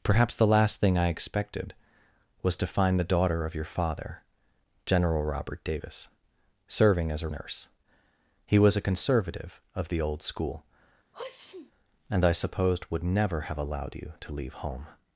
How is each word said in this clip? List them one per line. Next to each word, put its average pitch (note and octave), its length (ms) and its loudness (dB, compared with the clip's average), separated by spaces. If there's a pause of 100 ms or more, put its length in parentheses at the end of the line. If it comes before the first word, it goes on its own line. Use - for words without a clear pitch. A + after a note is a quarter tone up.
Perhaps A2+ 320 4
the A2 120 4
last G#2+ 320 4
thing F#2+ 180 4
I F2 120 2
expected - 640 -4 (680)
was F#2 160 2
to F#2 100 -2
find F#2+ 320 2
the F2 40 2
daughter E2+ 420 2
of D#2+ 80 -6
your D#2 120 -6
father, - 580 -6 (600)
General E2+ 380 2
Robert D2 400 -6
Davis, - 440 -6 (600)
serving E2+ 440 4
as D2+ 100 -4
a D#2+ 80 -6
Nurse. - 380 -10 (800)
He G#2 120 4
was G#2 180 8
a G2 40 2
conservative F#2 800 0 (140)
of F2 140 -4
the E2 120 -2
old D2+ 220 -2
school, - 420 -6 (1500)
and F2+ 140 2
I F2 80 6
supposed F#2 580 0
would E2 140 -4
never F2+ 380 0
have D2+ 160 -8
allowed D2 380 -8
you - 240 -12
to - 140 -12
leave C2+ 200 -8
home. C#2 320 -10 (300)